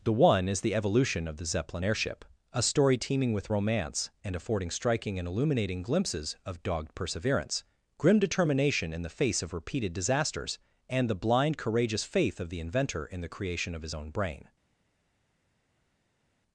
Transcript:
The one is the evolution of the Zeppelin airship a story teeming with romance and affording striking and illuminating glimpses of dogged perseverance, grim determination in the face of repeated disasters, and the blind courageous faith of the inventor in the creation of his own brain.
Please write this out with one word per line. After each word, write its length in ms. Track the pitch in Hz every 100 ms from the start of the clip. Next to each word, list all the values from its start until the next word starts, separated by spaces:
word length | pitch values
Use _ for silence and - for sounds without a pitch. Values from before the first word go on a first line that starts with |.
The 100 | -
one 360 | 110 170 101 92
is 120 | 98
the 120 | 113
evolution 540 | 101 104 113 135 87 82
of 100 | 78
the 80 |
Zeppelin 400 | 85 90 80 87
airship 400 | 92 110 - - - - _
a 100 | 123
story 340 | - - 139 127
teeming 360 | - 139 127
with 180 | 104 -
romance 640 | 104 104 110 73 - - _
and 140 | 104 90
affording 340 | - 107 87
striking 480 | - 120 117 110 95
and 80 | 87
illuminating 540 | 95 156 131 98 92
glimpses 560 | 92 165 196 82 76 -
of 180 | - 87
dogged 320 | 98 82 78
perseverance, 720 | - 87 85 110 123 69 - _ _ _ -
grim 220 | 160 214
determination 760 | 190 - 165 135 143 - 85
in 80 | 82
the 80 | 82
face 340 | - 135 -
of 120 | 85
repeated 400 | 87 - 139 101
disasters, 640 | 87 87 135 156 - 64 - _ _ -
and 220 | 127 120
the 60 |
blind 420 | 95 110 120 151 160
courageous 480 | 120 113 120 107
faith 360 | - 196 127 -
of 100 | 87
the 100 | 87
inventor 460 | 82 117 135 82 73
in 160 | 92
the 120 | 85
creation 400 | - 95 85 -
of 80 | 82
his 120 | 80
own 180 | 78 76
brain. 400 | 90 95 71 - _ _ _ _ _ _ _ _ _ _ _ _ _ _ _ _ _ _ _ _